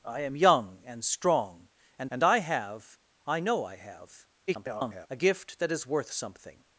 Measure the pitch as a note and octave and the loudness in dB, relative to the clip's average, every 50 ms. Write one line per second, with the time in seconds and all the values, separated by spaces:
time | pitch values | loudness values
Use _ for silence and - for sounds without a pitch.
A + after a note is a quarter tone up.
0 | _ A#2 A#2 C#3 D3 C3+ C3+ C#3+ F3+ F#3 E3 C3 G#2+ F#2 F#2 F2+ - B2 A#2+ A#2 | _ -8 -6 -6 -6 -6 0 6 8 8 8 6 4 -4 -14 -18 -16 -14 -12 -6
1 | A2+ - - - - F3+ E3 C3+ G#2+ F#2+ F2 E2 - _ _ _ _ _ _ - | -4 -4 -4 0 2 4 4 4 2 -2 -10 -20 -20 _ _ _ _ _ _ -10
2 | C3 C3+ C3 B2+ D#3+ F3 A3+ A#3+ E3+ D#3+ D#3+ B2+ G#2 G2+ G#2+ A2+ - - - _ | -8 -6 0 4 4 4 4 4 2 0 -2 -2 -2 -6 -10 -12 -14 -20 -20 _
3 | _ _ _ _ _ D3 D3+ E3+ E3+ G#3+ A#3+ F#3 A2+ F#2 G2 F#2 F#2+ G#2 F#2 E2 | _ _ _ _ _ -2 -2 0 0 0 0 0 -2 -6 -10 -14 -14 -16 -16 -16
4 | F#2 - - - - _ _ _ _ - F3+ A2 G2+ - A2 G#2+ C3+ A#2 G#2 F#2 | -18 -20 -20 -20 -20 _ _ _ _ -4 -4 -4 -4 -8 -4 -4 -4 -4 -6 -12
5 | E2 _ C3+ B2 F3 F#3+ F#3+ - - - - _ F3 D#3 E3 D3 - B2 D3 D3 | -12 _ -6 2 2 2 2 2 -6 -18 -4 _ -2 -2 -2 -4 -4 -2 -2 -2
6 | B2+ - - - B2 G#2 F#2 - - E2+ C#2+ _ _ _ _ | -2 -4 -8 -8 -8 -10 -12 -14 -20 -20 -20 _ _ _ _